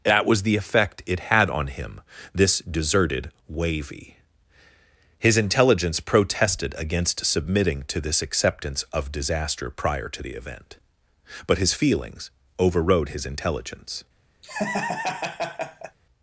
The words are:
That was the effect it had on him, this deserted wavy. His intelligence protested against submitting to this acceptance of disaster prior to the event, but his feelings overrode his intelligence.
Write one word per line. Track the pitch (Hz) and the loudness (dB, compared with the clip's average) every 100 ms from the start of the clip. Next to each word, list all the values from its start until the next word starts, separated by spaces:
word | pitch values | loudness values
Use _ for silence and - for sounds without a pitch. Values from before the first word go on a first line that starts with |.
That | 104 104 | 4 4
was | 101 110 | 4 2
the | 104 | 4
effect | 104 - 117 101 - | 0 2 2 2 -2
it | - 90 | -4 -4
had | - 110 95 | 2 4 4
on | 69 71 | 2 -4
him, | - 57 50 _ - - | -6 -10 -12 _ -20 -8
this | - 95 - | 4 4 4
deserted | - 82 78 101 85 65 62 _ - | -2 -4 2 2 2 0 -6 _ -10
wavy. | 78 85 78 69 - - - _ _ _ _ - _ _ _ _ _ | -4 -2 -2 -6 -12 -18 -20 _ _ _ _ -20 _ _ _ _ _
His | 113 110 | 4 4
intelligence | 101 110 131 95 85 80 | 2 4 6 6 2 -2
protested | - 110 101 - 110 - 69 - | 2 4 4 0 0 0 -4 -6
against | 78 87 87 - | -2 0 0 -2
submitting | - - 76 101 90 69 69 | -2 -2 2 2 2 0 -6
to | 87 | -6
this | 76 73 | -2 -2
acceptance | - - 95 - 73 69 - | -2 0 0 0 -6 -6 -4
of | 78 71 | -4 -4
disaster | 73 71 80 76 - 62 | -6 -2 -2 -2 -6 -8
prior | - 78 71 55 | -4 -2 -2 -6
to | - | -10
the | 64 | -10
event, | - - 58 - - _ _ _ _ _ - - | -10 -12 -14 -18 -20 _ _ _ _ _ -16 0
but | 87 | 2
his | 92 | 2
feelings | - 151 85 58 - - _ _ - | 2 2 2 -2 -12 -16 _ _ 2
overrode | 92 87 85 90 73 | 2 4 4 4 2
his | 76 | -6
intelligence. | 67 69 90 67 - - - - - _ _ _ - 1017 960 932 932 906 932 - 165 - 165 - 143 - - _ _ _ | -8 -4 -4 -4 -8 -14 -14 -14 -14 _ _ _ -14 -8 -4 -4 -4 -4 -6 -6 -10 -8 -8 -8 -10 -10 -20 _ _ _